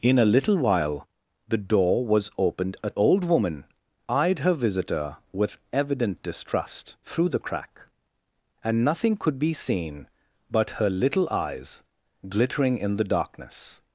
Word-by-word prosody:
In 125 +2 +5
a 120 - +7
little 135 - +5
while, 75 - +1 0.4
the 115 - 0
door 100 +2 +3
was 105 -3 +2
opened 95 +1 -1
a 105 - -2
old 190 -1 +5
woman 90 - +1 0.4
eyed 185 +2 +2
her 180 - +4
visitor 95 - -2 0.2
with 105 +2 -1 0.2
evident 135 - 0
distrust - - -4
through 170 +1 0
the - - -1
crack, - - -8 0.7
and 115 +1 +1
nothing 215 +9 +2
could 155 -8 -1
be 160 +2 +1
seen 80 - -2 0.4
but 110 -1 +1
her 105 -2 +3
little 140 - +2
eyes, - - -4 0.5
glittering 125 +5 +1
in 100 -2 -2
the 110 -1 0
darkness. - - -4
115 Hz, 140 wpm, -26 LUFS, 95-145 Hz, 0.7 s, a